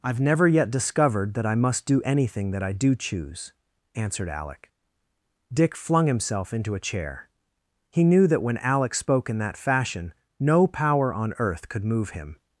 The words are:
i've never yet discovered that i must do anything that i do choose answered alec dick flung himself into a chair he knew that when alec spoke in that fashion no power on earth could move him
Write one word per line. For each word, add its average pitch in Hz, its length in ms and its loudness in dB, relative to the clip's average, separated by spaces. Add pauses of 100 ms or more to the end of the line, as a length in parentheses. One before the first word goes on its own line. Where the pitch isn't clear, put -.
i've 123 160 -4
never 156 280 2
yet 156 240 4
discovered 110 640 0
that 113 100 -2
i 110 100 0
must 123 300 0
do 135 160 2
anything 123 500 0
that 95 120 -4
i 95 100 -4
do 131 220 2
choose 82 580 -8 (420)
answered 104 340 -4
alec 73 420 -10 (840)
dick 160 220 2
flung 165 320 2
himself 110 460 -2
into 110 220 -4
a 95 40 -6
chair 76 500 -8 (600)
he 170 140 2
knew 180 240 6
that 156 140 2
when 117 160 -2
alec 131 380 0
spoke - 340 0
in 113 80 -2
that 107 200 -4
fashion 117 560 -2 (260)
no 156 260 4
power 147 480 0
on 110 240 -4
earth 95 320 -4
could 101 160 -6
move 110 260 -2
him 76 260 -12 (240)